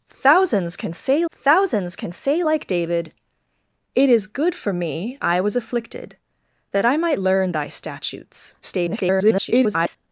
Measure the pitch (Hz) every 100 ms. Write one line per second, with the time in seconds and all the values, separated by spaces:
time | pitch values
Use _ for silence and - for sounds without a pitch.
0 | _ - 269 349 381 202 175 - 226 165
1 | - 294 339 _ 277 339 - 214 180 -
2 | 233 - - 320 320 311 - 175 170 170
3 | 170 _ _ _ _ _ _ _ _ -
4 | 269 233 196 - 330 - 214 180 170 147
5 | 214 269 175 180 202 226 - 240 233 -
6 | - - _ _ _ _ _ 202 226 302
7 | 339 247 185 190 185 160 147 - 156 143
8 | - - - - - - - 185 175 -
9 | 180 190 208 196 - 254 226 190 170 -
10 | _